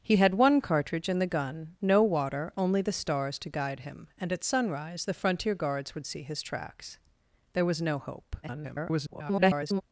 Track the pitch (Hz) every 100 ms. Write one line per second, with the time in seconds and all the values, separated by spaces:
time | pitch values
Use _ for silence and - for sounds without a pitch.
0 | - 214 196 190 269 285 - 156 143 165
1 | 180 185 185 160 135 160 160 - 190 196
2 | 220 160 139 143 165 - 185 196 190 -
3 | - 143 139 139 160 147 139 131 127 -
4 | - _ 175 180 - 262 233 143 156 175
5 | - 185 190 180 220 196 151 139 139 156
6 | 143 151 139 151 - 127 151 - - -
7 | _ _ _ _ _ 180 175 160 165 143
8 | - - _ - - 131 143 143 160 160
9 | 139 - 151 196 185 147 147 196 _